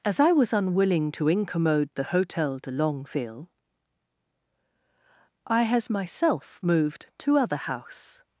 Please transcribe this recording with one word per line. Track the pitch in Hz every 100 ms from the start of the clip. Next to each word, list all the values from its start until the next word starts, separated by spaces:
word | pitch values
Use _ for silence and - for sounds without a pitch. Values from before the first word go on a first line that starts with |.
As | 214 196
I | 302
was | 330 240
unwilling | 214 190 180 190 170 151
to | -
incommode | 151 190 202 170 165 151 143
the | -
Hotel | 135 180 185 - 147 135
de | -
Longueville | 131 156 143 135 147 117 113 170 _ _ _ _ _ _ _ _ _ _ _ _ _ _ _ _ _ _ _
I | - 226
has | 226 240 -
myself | 202 180 - 330 156 - -
moved | 175 170 151 - - -
to | - 294
other | 226 143
house. | - 123 - - - - _ _